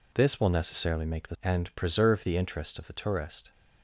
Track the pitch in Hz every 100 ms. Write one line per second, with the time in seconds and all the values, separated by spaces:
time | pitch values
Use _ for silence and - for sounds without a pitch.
0 | _ - 139 - 101 85 - - 87 80
1 | 80 80 - - 95 90 87 - - -
2 | 113 107 - 85 90 - 78 - - -
3 | 104 92 76 - - _ _ _